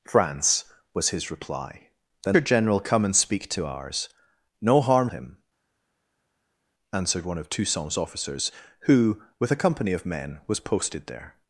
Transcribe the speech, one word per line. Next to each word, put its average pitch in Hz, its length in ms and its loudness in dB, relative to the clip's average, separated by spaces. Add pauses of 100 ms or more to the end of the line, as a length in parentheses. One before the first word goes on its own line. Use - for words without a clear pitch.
"France," 76 600 2 (280)
was 87 160 0
his 82 200 -6
reply. - 600 -10 (340)
"Then 98 140 2
your 160 80 6
general 110 400 4
come 110 240 2
and 98 100 0
speak - 340 0
to 87 160 -4
ours, 67 440 -8 (520)
no 127 200 6
harm 127 280 2
him," 64 300 -10 (1500)
answered 90 340 -2
one 87 120 -4
of 76 120 -10
Toussaint's 90 480 -4
officers, - 540 -6 (300)
who, 117 400 4 (180)
with 127 120 0
a 143 40 4
company 139 360 0
of 90 140 -4
men, 73 420 -6
was 107 120 -2
posted - 480 -4
there. - 280 -14 (140)